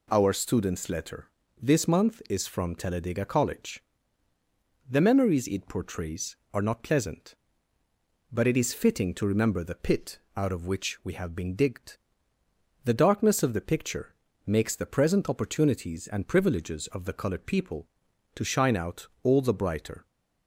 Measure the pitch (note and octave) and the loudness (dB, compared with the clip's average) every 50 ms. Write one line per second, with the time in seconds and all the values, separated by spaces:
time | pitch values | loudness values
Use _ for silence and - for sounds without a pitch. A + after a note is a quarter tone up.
0 | _ - A2 G#2 G2+ G2 F#2+ - - - B2+ A#2+ G2+ F#2+ F2+ - - - F2+ D#2+ | _ 2 4 4 4 4 2 0 -2 0 2 2 2 0 -2 -2 -4 -6 -6 -6
1 | - - - - - _ _ _ _ _ _ _ A#2 B2 D3+ D#3+ - - E3 F3+ | -6 -8 -14 -14 -16 _ _ _ _ _ _ _ 2 2 2 4 4 2 2 4
2 | G#3 A3+ - - - - G2+ F#2+ - - - - F#2 F2 E2+ - - F#2+ F2 F2 | 2 2 0 -4 -6 -4 -4 -4 -4 -6 -4 -4 -4 -4 -4 -4 -4 -4 -4 -4
3 | E2+ F2+ F2 F#2+ G2 - - D#3 C3 F2 - - - - - - _ _ _ _ | -4 -4 -4 -4 -6 -2 0 0 0 0 -2 -8 -12 -14 -14 -14 _ _ _ _
4 | _ _ _ _ _ _ _ _ _ _ _ _ _ _ _ _ _ C3 B2 C#3 | _ _ _ _ _ _ _ _ _ _ _ _ _ _ _ _ _ 0 2 4
5 | E3+ G#3+ C4 C#4 C4 A3+ D#3+ C3 A#2+ - G2 F#2+ - _ - F#2+ E2+ - - - | 6 6 6 6 6 4 2 2 0 -2 -6 -6 -6 _ -6 -6 -6 -6 -8 -8
6 | E2+ D#2 D#2+ E2 - - - _ _ _ - G2+ G2+ A2 A#2 - - - D#3+ C#3+ | -6 -6 -6 -8 -8 -12 -12 _ _ _ -2 0 0 0 -2 -4 -2 0 0 0
7 | G#2 E2+ - - _ - _ _ _ _ _ _ _ _ _ _ _ _ _ _ | 0 -2 -10 -12 _ -20 _ _ _ _ _ _ _ _ _ _ _ _ _ _
8 | _ _ _ _ _ _ B2+ A#2 A#2 B2 B2 B2+ A#2+ - - - - A3+ A3 - | _ _ _ _ _ _ -2 0 2 2 4 2 0 0 -4 2 2 2 2 2
9 | G#2 F2+ F2+ - G#2+ G2+ G2 G#2 A2+ A2+ F#2+ F2+ E2+ E2+ E2+ _ - - D#3+ - | -2 -2 -2 -2 -2 0 2 2 2 2 2 0 -4 -6 -8 _ 0 0 0 0
10 | - - - _ _ _ _ G2+ G2 F#2+ F#2 E2+ E2+ F2+ F#2+ F#2+ - - - - | -2 -12 -18 _ _ _ _ -4 -4 -2 -4 -4 -4 -4 -4 -4 -4 -8 -10 -8
11 | _ F#2+ F2 - F#2 E2+ E2 F#2+ F2+ F#2 F2+ G2+ C#3 C#3 A#2+ - _ - - _ | _ -10 -8 -6 -8 -8 -6 -6 -6 -6 0 0 0 0 0 -8 _ -20 -20 _
12 | _ _ _ _ _ _ _ _ _ _ _ _ _ _ _ _ _ A#2+ A#2 A#2 | _ _ _ _ _ _ _ _ _ _ _ _ _ _ _ _ _ -2 2 4
13 | D3+ F#3+ G3+ - - G#3+ G3 - - C3 A2 G2 - - D#3+ D3+ - - - - | 4 4 4 4 2 2 2 2 0 0 0 -4 -2 -2 -4 -2 -2 -8 -8 -8
14 | - - _ _ _ _ _ _ _ - G#2 A2 A2+ - - - - - - - | -10 -10 _ _ _ _ _ _ _ 0 2 2 2 0 -4 -6 -8 -4 2 2
15 | C#3 E3 G3 G3+ D#3+ - G#2 - A2+ - - - D#3 D3 A#2 - - F2 E2 E2 | 4 4 4 2 0 -2 -4 -4 -4 -4 0 2 2 2 2 0 -4 -8 -8 -8
16 | - - - G2+ F#2+ - - - F#3+ - A#2 E2+ D#2+ - D#2+ D2+ - - - G2 | -8 -6 -6 -6 -4 2 2 2 4 4 0 0 -4 -6 -8 -8 -8 -10 -10 -8
17 | F2+ F2+ F2+ - - G2 F#2 F2 _ - G3 F#3+ - - E2+ D2 - _ _ _ | -8 -8 -8 -4 -4 -4 -4 -4 _ -2 -2 -2 -2 -4 -10 -10 -10 _ _ _
18 | _ _ _ _ _ _ _ - A2+ - - C#3+ C3 C3 A#2 F#2 E2 F2 - - | _ _ _ _ _ _ _ -6 -4 -2 0 2 2 2 2 0 -2 -6 -8 -10
19 | - - _ _ _ B2+ C3 C#3 C3 B2 G#2 F2+ G2+ F2+ D#2+ D2+ - - - - | -18 -20 _ _ _ 4 4 4 4 2 0 0 0 -2 -2 -4 -6 -10 -16 -16
20 | _ _ _ _ _ _ _ _ _ | _ _ _ _ _ _ _ _ _